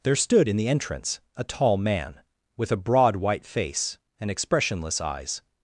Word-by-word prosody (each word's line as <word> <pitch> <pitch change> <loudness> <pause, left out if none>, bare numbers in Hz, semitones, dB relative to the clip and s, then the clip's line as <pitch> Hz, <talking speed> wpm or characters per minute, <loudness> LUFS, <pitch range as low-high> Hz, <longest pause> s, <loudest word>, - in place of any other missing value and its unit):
There 135 0 +3
stood 225 - +5
in 105 - 0
the 110 +2 0
entrance 140 +1 -2 0.2
a - - -5
tall 100 - +2
man, 100 -6 -2 0.3
with 115 -1 -4
a 115 - +2
broad 120 +1 +4
white 100 +1 -1
face - - -3 0.2
and 105 - -5
expressionless 80 -4 0
eyes. - - -5
105 Hz, 170 wpm, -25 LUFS, 100-125 Hz, 0.3 s, stood